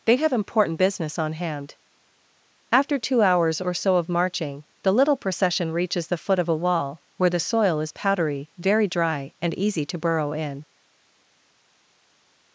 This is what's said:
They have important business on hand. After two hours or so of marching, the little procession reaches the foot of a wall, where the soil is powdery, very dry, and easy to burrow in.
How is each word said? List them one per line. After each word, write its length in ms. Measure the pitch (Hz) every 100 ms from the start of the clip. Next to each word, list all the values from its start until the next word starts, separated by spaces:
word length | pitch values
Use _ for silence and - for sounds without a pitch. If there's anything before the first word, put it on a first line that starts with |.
They 100 | -
have 180 | 254 311
important 460 | 247 202 220 175 165
business 420 | 190 - 156 -
on 140 | 156
hand. 420 | 160 170 147 143 - _ _ _ _ _ _ _ _ _
After 280 | 247 277 277
two 220 | - 247
hours 400 | 196 180 165 160
or 140 | 180
so 220 | 180 196 180
of 120 | 170
marching, 540 | 175 180 - 147 139 - _
the 100 | 190
little 240 | 208 277 277
procession 560 | 196 - 180 - 165
reaches 340 | 165 180 180 165
the 100 | 170
foot 220 | - 185
of 100 | 165
a 80 | 160
wall, 460 | 180 175 139 160 _ -
where 140 | 180
the 100 | 175
soil 400 | - 226 202 156
is 100 | 156
powdery, 640 | - 202 196 156 139 147 -
very 300 | 185 214 202
dry, 460 | 180 165 151 139 _
and 120 | 170
easy 320 | - 202 190 147
to 120 | 165
burrow 340 | 165 165 147
in. 320 | 147 151 139 151 _ _ _ _ _ _ _ _ _ _ _ _ _ _ _ _ _ _